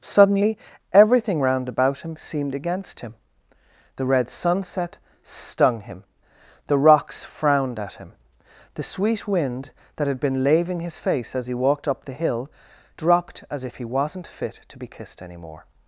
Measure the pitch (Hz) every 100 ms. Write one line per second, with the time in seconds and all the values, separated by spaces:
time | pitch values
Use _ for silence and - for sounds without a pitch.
0 | - - 196 196 214 220 - - _ 196
1 | 214 240 220 160 131 131 127 120 131 139
2 | 165 160 - 151 143 135 165 185 190 -
3 | 113 - _ _ _ _ _ _ _ -
4 | 131 131 123 - 170 185 190 - 175 -
5 | _ _ - - - - 139 117 107 92
6 | - _ _ _ - _ - 143 151 151
7 | - - - - 151 143 131 110 101 -
8 | 92 - _ _ _ - - - 143 -
9 | 208 220 - 190 139 123 135 _ - -
10 | 143 131 139 131 135 160 170 175 170 -
11 | 196 147 117 131 123 123 131 147 151 135
12 | - 127 160 120 135 - - - _ -
13 | 156 175 170 - - 143 123 - 117 127
14 | 147 185 170 - 113 - - 123 123 -
15 | 107 - 90 87 82 78 - _